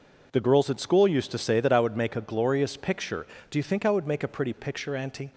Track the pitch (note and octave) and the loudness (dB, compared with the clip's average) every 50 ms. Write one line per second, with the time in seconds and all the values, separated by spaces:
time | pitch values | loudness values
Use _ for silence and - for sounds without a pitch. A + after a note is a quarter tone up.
0 | _ _ _ _ - _ - C3 G#2 B2 C3+ C#3+ C#3 - C3 - - - F3 F#3 | _ _ _ _ -20 _ -2 0 4 6 4 4 4 2 -4 -6 0 2 4 6
1 | G3+ G3+ E3 C3 A2+ - - A#2+ - - A2 A2+ A#2+ C3+ B2 A#2+ A#2 A2+ G#2 A2+ | 6 6 4 0 0 -2 -8 -6 0 2 2 2 4 4 4 4 4 2 0 -2
2 | A#2 A2+ - A#2+ G#2+ - A2+ A2 A#2 B2+ C3+ C#3 C#3+ C3 - - - - F#3 - | -4 -2 -4 -6 -8 -4 -2 0 0 2 2 0 0 -2 -4 -8 -6 -6 -4 -4
3 | - - G#2+ E2 D2+ - - - - _ - D3+ C#3 - F#3+ G3+ - G#3+ G#3 G3 | -4 -6 -6 -8 -8 -12 -18 -20 -18 _ -4 -4 -2 -2 -4 0 0 0 0 0
4 | D3+ D3 D3 D3 - - - - C#3 B2+ A2 - - C#3+ C3+ - - D3 C#3+ C3 | 0 -2 -4 -4 -4 -6 -4 -4 -4 -4 -4 -6 -8 -8 -8 -8 -8 -6 -6 -6
5 | C3+ C3 - - C#3 C#3 _ | -6 -8 -8 -10 -14 -12 _